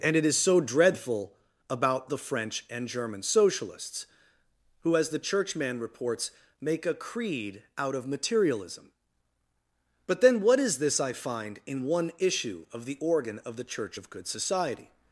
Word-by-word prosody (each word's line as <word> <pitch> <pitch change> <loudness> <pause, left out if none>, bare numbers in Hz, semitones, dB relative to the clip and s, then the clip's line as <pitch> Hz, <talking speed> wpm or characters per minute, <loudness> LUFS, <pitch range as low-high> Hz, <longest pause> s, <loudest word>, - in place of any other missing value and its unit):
And 155 +1 +3
it 160 -1 +5
is 150 -3 +5
so 180 +3 +7
dreadful 125 - +3 0.4
about 130 0 0
the 145 - -2
French 115 -5 -4
and 120 +1 -6
German 115 -5 -6
Socialists, 200 - +2 0.7
who, 165 0 +3
as 160 -1 +3
the 155 -1 -3
"Churchman" 165 -10 -1
reports, 115 0 -4 0.3
"make 155 +3 -2
a - - +1
creed 115 - -6
out 135 -1 -2
of 130 -1 -5
materialism." 140 - 0 1.2
But 185 0 0
then, 250 -3 +8
what 245 +6 +7
is 245 - +2
this 145 -1 +3
I 135 -4 -1
find 110 -6 -7
in 135 -2 -5
one 165 +4 0
issue 185 - 0
of 115 0 -11
the 140 +2 -7
organ 155 -10 0
of 120 0 -12
the 125 - -6
"Church 125 - -7
of - - -14
Good - - -12
Society"? - - -2
140 Hz, 165 wpm, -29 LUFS, 120-170 Hz, 1.2 s, then